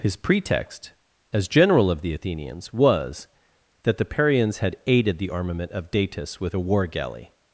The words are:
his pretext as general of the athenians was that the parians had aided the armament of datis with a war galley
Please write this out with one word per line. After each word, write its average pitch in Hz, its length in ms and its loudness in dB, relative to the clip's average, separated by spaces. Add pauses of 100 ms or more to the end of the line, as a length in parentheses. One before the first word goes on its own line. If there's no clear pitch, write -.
his 101 160 -2
pretext - 760 -2 (380)
as 101 160 -2
general 151 440 6
of 78 100 -2
the 80 140 -4
athenians 78 580 -8
was 92 560 2 (540)
that 110 160 0
the 107 80 -2
parians 135 540 0
had 92 260 -2
aided 113 320 2
the 95 100 -4
armament 87 440 -4
of 90 200 -8
datis 98 480 -4
with 87 140 -4
a 95 60 -2
war 92 260 2
galley 64 480 -8 (200)